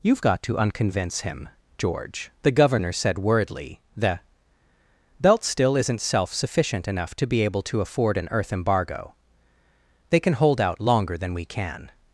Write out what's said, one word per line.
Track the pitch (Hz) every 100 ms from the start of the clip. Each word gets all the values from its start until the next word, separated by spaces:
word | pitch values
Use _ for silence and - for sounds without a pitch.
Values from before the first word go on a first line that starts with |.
"You've | 202 262
got | 120 90
to | - 107
unconvince | 107 - 107 95 87 -
him, | 85 69 - _ _ -
George," | 95 - - - - _
the | 147
governor | 131 143 120 90
said | - - 92
worriedly. | 98 113 98 73 117 98 _ -
"The | 107 90 _ _ _ _ _ _ _ _ _ _
Belt | 185 220
still | - - 131 139
isn't | 123 127
self | - 113 92
sufficient | - 135 - - 101 95
enough | 87 87 -
to | 123
be | 120
able | 104 98
to | - 113
afford | 92 - 113 95
an | 85
Earth | 113 95
embargo. | 98 90 95 87 - - _ _ _ _ _ _ _ _ _ _
They | 170
can | 185
hold | 143 151 131
out | 92 85
longer | 107 117 95 85
than | 90
we | 87
can." | 82 - 90 - 69 _ _